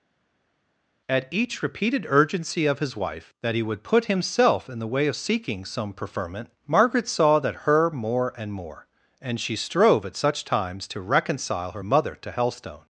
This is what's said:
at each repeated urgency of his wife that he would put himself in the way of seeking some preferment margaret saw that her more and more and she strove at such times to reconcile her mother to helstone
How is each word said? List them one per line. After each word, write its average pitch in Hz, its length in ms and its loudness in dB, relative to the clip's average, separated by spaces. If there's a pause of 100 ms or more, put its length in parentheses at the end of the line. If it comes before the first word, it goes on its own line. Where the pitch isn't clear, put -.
(1040)
at 131 240 0
each 233 320 -4
repeated 196 460 -2
urgency 151 560 2
of 143 140 2
his 143 180 -4
wife 82 460 -6
that 117 120 -2
he 117 80 0
would 107 200 -4
put 226 240 2
himself 190 680 2
in 123 80 -10
the 113 80 -4
way 135 220 0
of 131 80 -2
seeking 135 500 -4
some 104 300 -6
preferment 98 560 -6 (160)
margaret 226 420 2
saw 151 300 4
that 127 260 -4
her 156 240 4
more 127 480 -2
and 107 160 -6
more 85 340 -10 (320)
and 120 220 -4
she 110 160 -4
strove 165 480 4
at 92 100 -8
such - 300 0
times 95 440 -2
to 104 120 -8
reconcile 104 720 0
her 98 120 -10
mother 104 360 0
to - 160 -10
helstone 120 600 -4